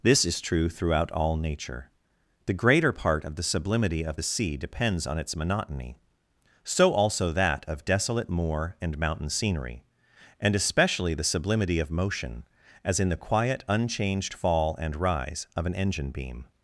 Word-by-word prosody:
This 125 -2 +8
is 85 +1 -1
true 85 -1 +1
throughout 85 0 0
all 80 0 0
nature. 75 -6 -7 0.6
The 100 - 0
greater 145 - +6
part 80 -3 0
of 75 +1 -9
the 90 - -6
sublimity 100 -1 0
of 80 -2 -6
the - - -7
sea 75 - 0
depends 95 - -2
on 75 - -3
its 80 - -4
monotony; 75 - -4 0.7
so 180 -1 +5
also 100 -5 +2
that 90 -5 +2
of 75 -1 -8
desolate 105 +5 0
moor 85 +1 -2
and 80 -4 -5
mountain 75 -2 -2
scenery; 75 - -2 0.5
and 100 0 +3
especially 90 -3 +3
the - - -5
sublimity 100 -5 +1
of 80 - -2
motion, 85 -8 -3 0.4
as - - +2
in 95 - +2
the 85 - -1
quiet, 115 +8 0
unchanged 100 -3 0
fall 80 -3 +1
and 80 -2 -5
rise 90 -7 -2
of 85 - -3
an 90 -1 -2
engine 90 -8 -2
beam. 65 -2 -10
85 Hz, 165 wpm, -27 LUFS, 80-100 Hz, 0.7 s, This